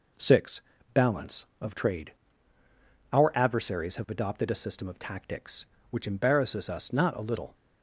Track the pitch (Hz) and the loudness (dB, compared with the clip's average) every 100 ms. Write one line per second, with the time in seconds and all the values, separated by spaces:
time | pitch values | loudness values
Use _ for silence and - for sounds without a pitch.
0 | _ _ - 120 - - _ _ _ - | _ _ 6 6 6 -12 _ _ _ 2
1 | 127 90 71 - - _ 110 - 113 85 | 2 0 -8 -10 -12 _ -10 -2 -2 -2
2 | 76 _ _ _ _ _ _ _ _ _ | -10 _ _ _ _ _ _ _ _ _
3 | _ 131 151 127 127 117 - 90 82 - | _ 4 4 4 2 2 -2 -2 -4 -6
4 | 110 101 101 - 113 110 104 - 95 87 | -6 -4 -4 -2 -2 -2 -4 -6 -8 -10
5 | - 95 - - - - - _ _ 120 | -10 -10 -8 -10 -8 -10 -10 _ _ -6
6 | - 98 123 143 127 107 - 82 - 127 | -4 0 4 4 2 -4 -6 -6 -2 2
7 | 170 - 110 107 71 _ _ _ | 2 0 -4 -4 -6 _ _ _